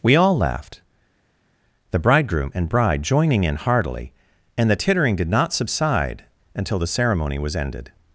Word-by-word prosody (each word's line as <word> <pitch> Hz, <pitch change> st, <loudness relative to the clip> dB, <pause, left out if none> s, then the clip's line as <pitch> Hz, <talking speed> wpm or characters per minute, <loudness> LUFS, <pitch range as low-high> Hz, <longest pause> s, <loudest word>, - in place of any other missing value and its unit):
We 120 Hz, +5 st, +7 dB
all 185 Hz, +3 st, +5 dB
laughed, 65 Hz, -, -4 dB, 1.1 s
the 90 Hz, -, 0 dB
bridegroom 110 Hz, -, +2 dB
and 90 Hz, -2 st, -2 dB
bride 90 Hz, -8 st, +1 dB
joining 135 Hz, -, +2 dB
in 75 Hz, -4 st, -1 dB
heartily, 75 Hz, -, -2 dB, 0.5 s
and 115 Hz, -2 st, +3 dB
the -, -, +4 dB
tittering 155 Hz, -, +1 dB
did 90 Hz, -, -2 dB
not -, -, +1 dB
subside -, -, -1 dB, 0.3 s
until 100 Hz, -1 st, -4 dB
the 85 Hz, -, -2 dB
ceremony 85 Hz, -, -1 dB
was 75 Hz, +1 st, -4 dB
ended. 70 Hz, -3 st, -7 dB
95 Hz, 155 wpm, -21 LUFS, 75-125 Hz, 1.1 s, We